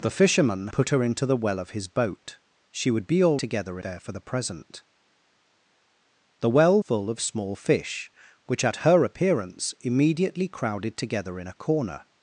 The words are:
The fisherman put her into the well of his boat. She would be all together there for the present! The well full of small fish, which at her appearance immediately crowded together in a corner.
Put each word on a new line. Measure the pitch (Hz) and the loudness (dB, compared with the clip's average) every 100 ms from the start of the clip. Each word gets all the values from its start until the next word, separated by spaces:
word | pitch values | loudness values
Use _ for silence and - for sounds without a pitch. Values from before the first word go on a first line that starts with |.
The | 113 | -4
fisherman | - 190 - 131 95 101 | 4 4 6 2 0 -2
put | - 131 | -2 0
her | 143 | 2
into | 120 117 | 0 0
the | 131 131 | 0 0
well | 107 95 | 0 -2
of | 90 | -4
his | 110 92 | -8 -4
boat. | - 113 82 - - _ _ _ | -2 -2 -4 -14 -20 _ _ _
She | - 131 | -4 0
would | 110 95 | 0 0
be | 175 | 2
all | 175 143 | 4 2
together | 117 110 92 90 | -2 -4 -6 -8
there | 92 90 | -8 -10
for | - | -12
the | 98 | -12
present! | - 127 120 82 - - _ _ _ _ _ _ _ _ _ _ _ _ _ _ _ _ | -6 -4 -4 -10 -14 -20 _ _ _ _ _ _ _ _ _ _ _ _ _ _ _ _
The | 120 | 2
well | 127 165 208 | 4 6 4
full | - 113 101 | 2 -2 -2
of | 117 | -6
small | - 110 98 | -4 -4 -6
fish, | 98 - 131 - - - _ - _ - | -6 0 0 0 -10 -12 _ -20 _ -6
which | 127 | -2
at | 123 - | 0 2
her | 151 180 | 6 6
appearance | 117 - 185 143 90 - - - | 4 0 0 2 -2 -8 -10 -6
immediately | 127 127 151 160 185 175 185 | -2 2 2 2 -2 -2 -6
crowded | - 117 104 110 - | -4 -4 -2 -6 -6
together | 113 110 92 90 | -4 -4 -4 -10
in | 90 | -10
a | |
corner. | - - 156 107 71 - _ | -8 -2 0 -2 -8 -16 _